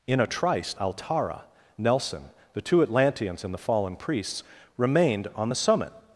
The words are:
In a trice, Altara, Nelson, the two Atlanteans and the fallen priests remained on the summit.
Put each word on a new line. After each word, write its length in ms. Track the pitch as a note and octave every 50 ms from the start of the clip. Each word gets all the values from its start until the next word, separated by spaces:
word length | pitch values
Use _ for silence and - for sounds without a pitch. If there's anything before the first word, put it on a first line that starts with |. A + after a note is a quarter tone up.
| _
In 120 | - B2+ C3
a 80 | A2+
trice, 480 | - - - - F3+ D#3+ F#2 E2+ - - -
Altara, 640 | G2+ F#2+ F2+ - - - D#3+ D#3+ A#2+ F2 D#2+ D#2 - _ _ _ _ _ _
Nelson, 540 | - A2 A#2 B2+ C3+ - - - D2 C#2+ C#2 _ _ _ _ _
the 80 | G#2+
two 220 | - - F3 F3 D#3
Atlanteans 600 | G2+ A2 B2+ C3+ C#3+ C#3 - A2+ F#2 F2 - -
and 100 | F#2+ F2+
the 60 | -
fallen 360 | - - A#2 G#2+ G2 F#2 F#2
priests 480 | - - - D#3 G#2+ F#2+ - - - - - - - - _ _
remained 500 | - B2 B2+ C#3 E3 F3+ D3 G#2+ G2+ G2+ G#2 -
on 140 | - A2
the 80 | A#2 -
summit. 380 | - - - A3 F3 F#2+ - - - - _ _